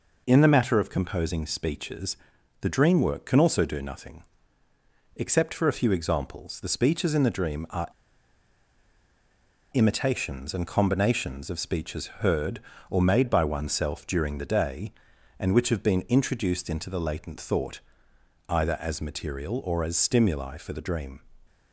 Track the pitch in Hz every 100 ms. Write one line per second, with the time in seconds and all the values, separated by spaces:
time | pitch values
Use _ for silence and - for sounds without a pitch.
0 | _ _ - 131 151 143 117 110 92 87
1 | 90 92 82 85 78 - 82 71 - -
2 | 95 - _ _ _ _ 95 104 151 180
3 | 90 71 - 135 165 - 78 73 69 -
4 | - 78 - _ _ _ _ _ _ _
5 | _ - 117 - 160 - 160 - 117 92
6 | 82 80 67 - 87 - 95 - 135 165
7 | 160 151 127 - 85 73 80 85 85 _
8 | _ _ _ _ _ _ _ _ _ _
9 | _ _ _ _ _ _ _ 131 110 -
10 | 135 123 - 67 67 90 87 - 98 92
11 | 104 117 123 135 120 87 - 85 76 78
12 | - - 107 80 76 113 - - - 95
13 | 90 107 123 95 78 73 73 - 76 76
14 | - 87 76 73 69 107 76 67 107 -
15 | _ _ _ - 95 107 - 107 107 92
16 | - 127 - 120 95 90 - 80 90 92
17 | 80 76 - 73 - 92 65 - _ _
18 | _ _ _ _ - 85 80 78 82 78
19 | 76 - 78 69 76 120 - 85 82 82
20 | - 120 110 73 67 71 - 73 73 82
21 | 67 67 - - - _ _